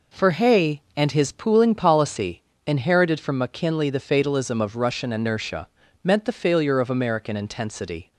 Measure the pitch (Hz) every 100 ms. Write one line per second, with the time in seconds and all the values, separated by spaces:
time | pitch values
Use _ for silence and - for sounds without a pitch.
0 | _ - 190 151 240 214 160 147 _ -
1 | 147 151 139 - 220 220 233 214 180 156
2 | 147 - 92 85 _ _ - 147 120 180
3 | 175 156 - 135 127 - 170 160 147 135
4 | - 143 143 143 127 117 104 117 120 -
5 | 127 110 113 110 - 82 80 _ _ _
6 | 175 208 214 - 175 170 143 135 123 127
7 | 123 110 - 104 101 - 110 - 90 87
8 | -